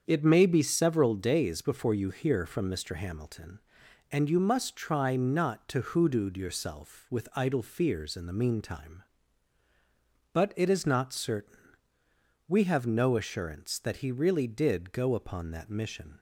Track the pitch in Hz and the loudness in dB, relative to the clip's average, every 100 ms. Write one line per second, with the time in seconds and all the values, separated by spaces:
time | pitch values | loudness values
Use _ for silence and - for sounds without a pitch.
0 | - 160 156 170 190 170 131 - 165 160 | 0 2 6 8 8 6 2 2 2 4
1 | 123 104 110 165 107 80 - 131 123 107 | 4 4 2 2 0 -2 -4 -2 0 0
2 | 95 - 156 110 80 - 95 92 - 78 | -2 -2 0 0 0 -4 -4 -4 -6 -8
3 | 90 80 78 - 82 98 _ _ - - | -8 -8 -14 -16 -18 -18 _ _ -20 -20
4 | _ 143 147 175 190 254 - - - 151 | _ -2 2 2 2 0 -2 -10 -4 0
5 | 135 131 127 151 156 110 - 135 - 170 | 2 2 2 2 0 -4 -6 -6 0 2
6 | 170 123 98 92 92 - 92 73 76 - | 4 2 0 -4 -6 -6 -8 -10 -16 -20
7 | _ 120 - - 131 135 - - 170 87 | _ -6 -4 -2 0 0 -4 -2 0 0
8 | 78 95 85 95 123 110 - 71 73 85 | -4 -8 -6 0 0 0 -4 -12 -12 -20
9 | - _ _ _ _ _ _ _ _ _ | -20 _ _ _ _ _ _ _ _ _
10 | _ _ _ 165 208 - 180 190 156 127 | _ _ _ 0 0 0 2 2 2 0
11 | 131 - - 107 - - - _ _ _ | 0 -6 -4 -4 -6 -20 -20 _ _ _
12 | _ _ _ _ - 196 185 151 120 113 | _ _ _ _ 0 2 4 2 2 2
13 | 131 117 - - 82 78 - - 117 - | 4 2 -2 -6 -6 -8 -8 -6 -6 -4
14 | 135 123 170 175 120 110 147 90 90 - | -6 0 0 2 -2 0 0 0 -4 -2
15 | 131 113 - 92 82 80 82 104 110 - | 0 -2 -4 -8 -8 -10 -8 -6 -6 -8
16 | 76 76 | -16 -18